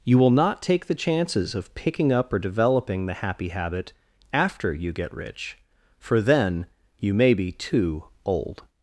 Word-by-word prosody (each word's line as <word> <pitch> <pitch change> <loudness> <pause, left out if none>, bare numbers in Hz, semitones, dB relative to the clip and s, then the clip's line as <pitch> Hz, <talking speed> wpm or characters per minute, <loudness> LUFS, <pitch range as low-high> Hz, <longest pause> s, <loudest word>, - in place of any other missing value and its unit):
You 125 +1 +6
will 130 0 +7
not 145 +6 +4
take 180 0 +1
the 175 - 0
chances 165 +2 0
of - - -7
picking 165 -3 0
up 125 -1 +1
or 100 - +2
developing 105 0 +1
the 90 - -4
happy 90 0 -5
habit 90 0 -5 0.4
after - - +1
you 85 +3 -5
get - - -7
rich, - - -10 0.4
for 115 - +1
then 95 - +3 0.3
you 100 -1 -1
may 125 +2 +6
be 95 -3 -3
too 80 -2 -2 0.2
old. - - -3
110 Hz, 170 wpm, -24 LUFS, 90-130 Hz, 0.4 s, will